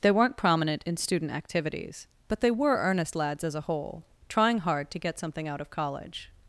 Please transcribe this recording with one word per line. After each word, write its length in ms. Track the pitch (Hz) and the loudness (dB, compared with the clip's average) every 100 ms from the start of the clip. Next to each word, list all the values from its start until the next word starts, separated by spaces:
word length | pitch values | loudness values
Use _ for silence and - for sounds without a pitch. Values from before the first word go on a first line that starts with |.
They 100 | 202 | 6
weren't 260 | 202 247 - | 6 2 2
prominent 440 | 190 165 156 151 | 4 4 2 -2
in 140 | - 170 | -4 -4
student 340 | - 175 156 | 0 0 0
activities, 760 | 139 - 170 151 - - - - _ _ | -6 -2 -2 -2 -6 -10 -14 -18 _ _
but 100 | 220 | 0
they 120 | 240 | 2
were 260 | 233 294 262 | 4 2 4
earnest 380 | 170 190 160 165 | 2 2 0 -2
lads 280 | 147 147 | -2 -2
as 120 | 165 151 | -4 -4
a 60 | |
whole, 440 | 151 156 147 165 - _ - | -4 -4 -4 -12 -16 _ -2
trying 300 | - 220 233 | 2 4 4
hard 320 | 170 147 143 | 0 -2 -2
to 80 | 175 | -6
get 200 | 175 - | -6 -4
something 280 | 165 160 156 | -8 -6 -6
out 120 | 143 | -6
of 100 | 147 | -6
college. 600 | - 147 139 - - - - | -4 -4 -4 -10 -14 -14 -20